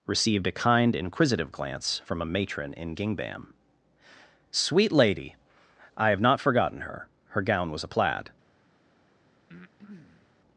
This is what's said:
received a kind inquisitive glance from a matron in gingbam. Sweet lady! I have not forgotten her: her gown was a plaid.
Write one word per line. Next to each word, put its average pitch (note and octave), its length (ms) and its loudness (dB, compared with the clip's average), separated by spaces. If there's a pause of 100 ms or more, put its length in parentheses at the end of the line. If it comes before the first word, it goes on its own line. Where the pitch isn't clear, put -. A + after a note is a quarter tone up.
received G2+ 420 0
a - 40 0
kind A#2+ 440 4
inquisitive F2+ 560 0
glance - 520 -6
from E2+ 180 -6
a E2 40 -2
matron E2 480 -4
in E2 220 -8
gingbam. E2 580 -6 (960)
Sweet G3 400 2
lady! F#2+ 440 4 (640)
I G#2+ 120 4
have G2 120 4
not C3 180 6
forgotten G#2 420 0
her: - 280 -14 (220)
her G#2 100 0
gown F#2+ 280 0
was D#2 140 -8
a - 40 -12
plaid. D2+ 440 -2 (2250)